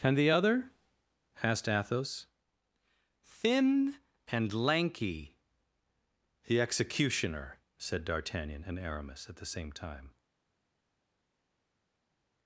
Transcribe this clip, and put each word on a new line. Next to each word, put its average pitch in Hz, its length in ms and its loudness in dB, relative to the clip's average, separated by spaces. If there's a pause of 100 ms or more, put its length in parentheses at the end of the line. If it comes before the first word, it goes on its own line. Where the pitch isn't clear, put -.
"And 135 140 6
the 147 140 6
other?" 214 400 4 (720)
asked 113 240 0
Athos. 113 600 -2 (960)
"Thin 269 760 2 (300)
and 113 260 0
lanky." 113 840 0 (1080)
"The 117 160 4
executioner," 107 960 -2 (180)
said 85 280 -6
D'Artagnan 78 600 -6
and 90 140 -8
Aramis 76 500 -8
at 92 80 -18
the - 80 -14
same 82 260 -8
time. 71 420 -12 (2250)